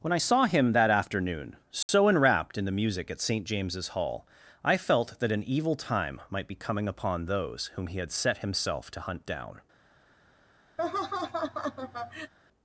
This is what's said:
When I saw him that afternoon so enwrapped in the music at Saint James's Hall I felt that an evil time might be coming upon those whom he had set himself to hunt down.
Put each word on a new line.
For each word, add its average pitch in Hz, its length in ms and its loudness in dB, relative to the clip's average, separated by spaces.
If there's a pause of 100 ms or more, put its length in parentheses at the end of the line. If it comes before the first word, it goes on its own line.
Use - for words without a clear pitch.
When 165 120 0
I 175 40 4
saw 247 300 4
him 143 280 6
that 113 180 6
afternoon 90 640 0 (160)
so 202 360 4
enwrapped 135 480 4
in 104 60 0
the 98 80 0
music 98 400 -2
at 90 80 -6
Saint 110 260 -2
James's 95 440 -4
Hall 67 360 -4 (380)
I 180 140 2
felt 123 420 0
that 110 140 0
an 104 100 0
evil 151 320 -2
time 78 460 -2 (100)
might 98 160 -4
be 95 80 -10
coming 104 320 -4
upon 90 380 -4
those 82 500 -4
whom 92 140 -6
he 92 100 -6
had 85 140 -6
set - 240 -2
himself 92 560 -4
to 95 80 -10
hunt 90 260 -8
down. 65 380 -10 (3000)